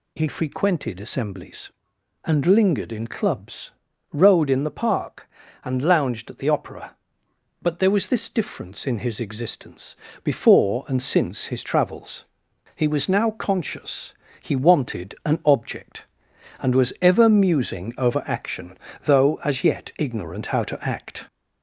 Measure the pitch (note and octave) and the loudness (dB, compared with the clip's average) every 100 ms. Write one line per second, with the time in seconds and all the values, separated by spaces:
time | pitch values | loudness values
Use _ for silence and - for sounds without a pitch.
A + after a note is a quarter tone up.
0 | _ - D#3 - D3+ - G3 F3 - F#2 | _ -4 -4 -2 -4 0 0 0 -4 -8
1 | G#2 - G#2 F2+ E2+ - - _ _ _ | -6 -4 -4 -6 -12 -16 -18 _ _ _
2 | _ _ - D3+ D3+ G#3+ G3+ B2+ F#2 G#2+ | _ _ 0 2 4 4 4 0 -4 -6
3 | A#2 - G3+ A#2 G2 - - _ _ _ | -8 -2 -2 -2 -8 -16 -16 _ _ _
4 | _ D3 F#3+ F3+ C#3+ C3 D3 - A#3 D#3+ | _ 4 6 6 4 0 0 -4 -2 -2
5 | - - - _ - _ C3 B2+ D3 E3+ | -4 -14 -20 _ -20 _ -6 -2 2 2
6 | C3+ A2 - B2+ C#3 D3+ - F#2+ - _ | 2 -4 -10 -6 -2 -2 -4 -14 -14 _
7 | _ _ _ _ _ _ F3+ E3 F#3+ G3+ | _ _ _ _ _ _ -4 0 0 0
8 | - - - - - - F#2 - - A2+ | 0 -4 -2 -4 -4 -8 -12 -8 -4 -2
9 | A#2 A2 G#2 G#2+ A#2 - - - - - | -4 -4 -6 -6 -8 -10 -18 -20 -20 -20
10 | - - - - A#3+ F3+ G2+ A#2 - C3 | -20 -6 -4 2 6 6 6 -2 -2 -4
11 | - F#3 F#2+ G#2 - A#2+ - D#3+ A#2 D#2 | 0 0 0 -6 -8 -8 0 0 0 -4
12 | - - _ _ _ _ _ - D3+ D3 | -12 -18 _ _ _ _ _ -2 0 0
13 | E3 F#3+ A3+ A3 - F#3+ - - - - | 0 0 0 -2 -2 -2 -2 -10 -12 -12
14 | - _ _ - - C3 D3 E3+ B2 F#2+ | -14 _ _ -20 -2 4 6 4 2 -6
15 | F#2+ - D#3 D#3+ - C3+ - - - - | -8 -8 -2 2 4 4 2 -14 -14 -20
16 | - _ _ _ - - C3 B2+ B2 - | -20 _ _ _ -20 -4 2 2 2 2
17 | F3+ F#3 A3+ G#3 F#3+ D#3 B2 F#2 G2+ - | 2 6 6 6 4 2 0 -6 -8 -2
18 | B2+ C3 - A#2+ - - F2+ - - - | 0 0 -4 -6 -6 -10 -12 -16 -20 -6
19 | - C#3 C#3 D#3 D3+ C3+ E3 - - - | 2 4 4 2 -4 0 0 0 -10 -6
20 | C#3 A2+ E2 F#2+ A#2 B2+ G#2+ - C3+ A#2 | -4 -4 -6 -8 -2 -2 -2 -4 -4 -6
21 | - - - _ _ _ | -8 -16 -18 _ _ _